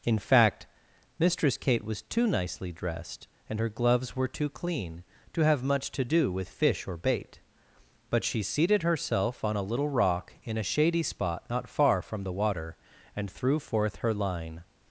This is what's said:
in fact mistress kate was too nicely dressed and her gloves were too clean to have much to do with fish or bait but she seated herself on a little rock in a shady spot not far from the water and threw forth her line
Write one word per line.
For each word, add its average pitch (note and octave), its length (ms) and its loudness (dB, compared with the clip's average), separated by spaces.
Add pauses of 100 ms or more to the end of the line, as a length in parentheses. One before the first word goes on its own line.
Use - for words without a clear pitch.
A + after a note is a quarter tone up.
in A2+ 140 2
fact A2+ 480 4 (540)
mistress D#3+ 380 2
kate B2 280 0
was G#2+ 160 -4
too - 240 0
nicely F#2+ 460 -2
dressed - 560 -6 (220)
and A2 100 -4
her A2+ 100 0
gloves A#2+ 460 0
were C3 120 0
too D3 220 -4
clean G2 540 -6 (300)
to D#3+ 120 2
have D3 180 2
much C#3 280 -2
to C3 140 -2
do C3+ 260 2
with F#2 180 -4
fish - 380 0
or F2+ 100 -6
bait - 420 -4 (720)
but A#2 140 0
she - 180 -2
seated F3 420 0
herself B2 600 0
on G#2+ 100 0
a G2+ 80 0
little B2 260 -2
rock F#2+ 440 2 (100)
in A2+ 140 -4
a A2 60 -2
shady D#3+ 400 0
spot F2 460 -2
not A#2+ 200 -4
far A#2+ 320 4
from G2 220 -6
the F#2 100 -4
water F2+ 420 -2 (400)
and G#2 140 -4
threw C#3 300 0
forth G#2+ 380 -2
her A2+ 160 0
line E2+ 500 -4 (260)